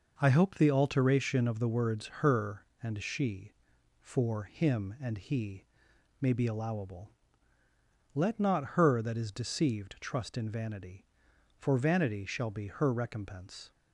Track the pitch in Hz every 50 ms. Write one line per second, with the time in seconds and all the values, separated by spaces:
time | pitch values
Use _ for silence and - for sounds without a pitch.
0 | _ _ _ - 143 139 127 156 185 196 - - 160 147 139 135 143 135 - 139
1 | 127 127 139 139 131 - - 131 120 120 113 110 120 117 113 120 120 113 113 107
2 | - - - - - 147 127 113 104 104 101 98 _ _ _ _ - 117 110 104
3 | - - - - 143 117 101 95 101 107 _ _ _ _ _ _ _ _ _ _
4 | _ - - 135 120 117 110 107 101 - - - 170 151 127 110 98 95 107 143
5 | 139 123 110 101 - - 147 127 110 101 95 92 _ _ _ _ _ _ _ _
6 | _ _ _ _ 135 127 123 113 120 117 110 110 110 113 113 104 98 90 92 87
7 | 98 - _ _ _ _ _ _ _ _ _ _ _ _ _ _ _ _ _ _
8 | _ _ _ 139 165 214 220 - 202 196 185 156 135 - - - 170 151 127 117
9 | 110 117 113 117 113 107 101 - 117 - - - 165 139 113 104 98 95 - -
10 | - - - 131 98 - - 127 113 110 104 113 113 113 107 98 92 90 92 101
11 | _ _ _ _ _ _ _ _ _ _ _ _ - 147 139 123 123 156 175 185
12 | 165 117 107 101 98 - - - 123 110 98 107 104 101 - - 156 135 120 117
13 | 120 - - 110 101 95 98 92 90 - - - - - _ _ _ _